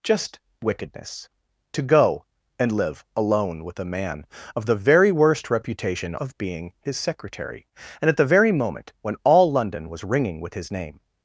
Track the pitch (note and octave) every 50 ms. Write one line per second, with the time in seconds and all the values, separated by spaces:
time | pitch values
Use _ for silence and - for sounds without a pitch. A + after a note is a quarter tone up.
0 | - - A3 - - - - _ _ _ _ _ - A2 G2+ - - - _ -
1 | - - - - - _ _ _ _ _ _ _ _ _ - - C#3 C3 D#3 D3+
2 | B2+ F#2+ D2+ - _ _ _ _ _ _ _ - B2 A#2+ G#2+ G#2 F#2+ D#2+ C#2+ -
3 | _ _ _ A2+ G#2+ G#2 G#2+ G#2+ G#2 F#2 E2 D#2 D#2+ F2 - - F#2 F2+ F2+ F#2
4 | G2 F2+ D2 D2 D2 _ - - - - - - A2 A2+ A2+ G2+ G2 C3 D3+ F3
5 | G3 G#3 F#3 D3+ D3+ D#3 D#3 - - - A#2 A2+ - - A2 - - G2 F2+ -
6 | - E2+ E2+ - C#3 C3 _ _ G#2 F#2 F2 D#2+ E2+ F2 _ _ _ C#3 C3+ -
7 | - - - - - G2 - - - - - - _ _ _ - - - - -
8 | - D#3+ D#3 - D3 C3 E3 G3 A3 A3+ G3 D3 A#2+ G2+ D2 A#1+ - - _ _
9 | - G#2+ G#2 - _ C3+ D#3 F3+ F#3 E3 C#3 C3 A#2 G2 E2+ D#2+ D#2 E2 E2+ E2
10 | - F#2 A#2 C#3+ C3 G2 E2 D#2 E2+ E2+ - G#2 E2+ - G2+ F#2 E2+ D#2 D2 -
11 | _ _ _ _